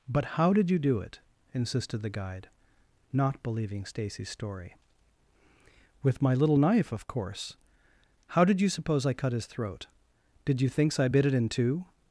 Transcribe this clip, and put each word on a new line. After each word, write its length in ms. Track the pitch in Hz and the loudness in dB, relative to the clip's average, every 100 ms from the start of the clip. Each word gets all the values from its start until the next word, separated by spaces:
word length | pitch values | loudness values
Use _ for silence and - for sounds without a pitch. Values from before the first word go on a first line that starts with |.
| - | 0
"But 160 | 135 | -2
how 260 | - - 170 | -2 2 4
did 200 | 202 180 | 4 4
you 80 | 180 | 2
do 200 | 143 113 | 2 0
it?" 200 | 87 - _ _ _ | -2 -16 _ _ _
insisted 480 | 127 120 131 - 113 | -4 -2 -2 -4 -6
the 80 | 107 | -6
guide, 400 | 101 95 92 - _ _ _ _ _ _ | -6 -8 -10 -16 _ _ _ _ _ _
not 300 | 131 135 - | 0 0 -2
believing 420 | 123 113 107 101 | -6 -4 -4 -6
Stacy's 440 | 95 - 104 - 101 | -8 -6 -6 -8 -12
story. 480 | - 107 95 87 _ _ _ _ _ _ _ _ _ _ _ _ _ | -10 -10 -10 -14 _ _ _ _ _ _ _ _ _ _ _ _ _
"With 200 | 135 123 | -2 0
my 120 | 131 | 0
little 240 | 127 156 | 2 4
knife, 380 | 147 151 233 - | 4 4 4 0
of 140 | 110 - | -6 -8
course. 500 | 127 92 95 - - _ _ _ _ _ _ _ | -8 -8 -10 -12 -14 _ _ _ _ _ _ _
How 160 | 170 | 2
did 160 | 180 190 | 4 4
you 80 | 196 | 2
suppose 360 | - 160 147 | 0 -2 0
I 80 | 131 | 0
cut 200 | 123 131 | -2 -2
his 140 | 120 - | -4 -6
throat? 400 | - 107 85 - _ _ _ _ _ | -8 -8 -8 -18 _ _ _ _ _
Did 160 | - 127 | -2 0
you 80 | 131 | 0
thinks 300 | - 151 - | 2 2 2
I 100 | 127 | 2
bit 180 | 139 | 4
it 80 | 139 | 4
in 140 | 131 113 | 2 0
two?" 360 | - 120 156 185 _ _ | 0 0 0 -6 _ _